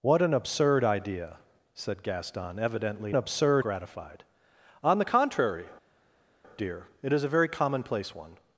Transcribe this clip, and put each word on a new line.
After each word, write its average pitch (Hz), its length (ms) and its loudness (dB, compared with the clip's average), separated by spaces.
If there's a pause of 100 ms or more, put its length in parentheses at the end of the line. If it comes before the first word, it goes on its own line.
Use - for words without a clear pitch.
''What 151 180 4
an 170 120 4
absurd 139 500 2
idea!" 95 540 -2 (360)
said - 300 -6
Gaston, 90 540 -6
evidently 107 580 -2
absurd 139 500 2
gratified." 90 640 -8 (580)
On 180 160 4
the 202 60 2
contrary, 139 640 2 (920)
dear, 90 300 -6 (140)
it 135 120 0
is 147 100 2
a 143 40 -2
very 160 200 2
commonplace 127 640 -2
one." 82 240 -16 (200)